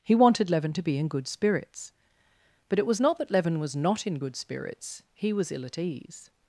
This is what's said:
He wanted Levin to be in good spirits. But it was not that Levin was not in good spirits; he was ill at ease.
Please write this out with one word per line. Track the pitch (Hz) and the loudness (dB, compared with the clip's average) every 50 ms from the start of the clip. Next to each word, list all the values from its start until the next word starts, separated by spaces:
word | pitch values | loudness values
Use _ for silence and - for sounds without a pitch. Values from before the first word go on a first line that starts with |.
| _ | _
He | - 220 | 4 6
wanted | 233 247 240 214 - 214 175 | 8 8 6 6 4 2 2
Levin | 175 160 151 156 156 | 2 0 0 -2 -4
to | 190 | -2
be | 170 165 139 | -2 -2 0
in | 135 156 | 0 -2
good | 151 147 135 131 | -2 -2 -4 -6
spirits. | - - _ 214 208 202 143 - _ _ - - - _ _ _ _ _ _ _ _ _ _ _ _ _ _ _ _ | -6 -6 _ 0 0 0 0 -4 _ _ -18 -18 -18 _ _ _ _ _ _ _ _ _ _ _ _ _ _ _ _
But | 196 190 | 0 0
it | - | 2
was | 226 226 196 | 0 0 2
not | 254 302 339 | 2 2 2
that | - 190 - | 0 -4 2
Levin | - 190 165 170 165 156 | 2 2 2 2 0 0
was | 151 143 127 | -2 -4 -2
not | 143 147 180 214 - - | 0 2 2 0 0 -2
in | 208 165 | -6 -4
good | 139 139 135 120 | -4 -6 -8 -8
spirits; | - - - 131 135 - - - _ - - - - _ _ | -10 -10 -10 -10 -8 -8 -10 -10 _ -14 -14 -14 -16 _ _
he | _ - - 214 | _ -4 -2 -2
was | 214 202 175 - | 0 0 -2 -2
ill | - 135 127 | -4 -8 -8
at | 127 - - | -8 -6 -4
ease. | 170 180 143 - - - - - - - _ _ _ | -4 -4 -4 -8 -12 -16 -20 -20 -20 -20 _ _ _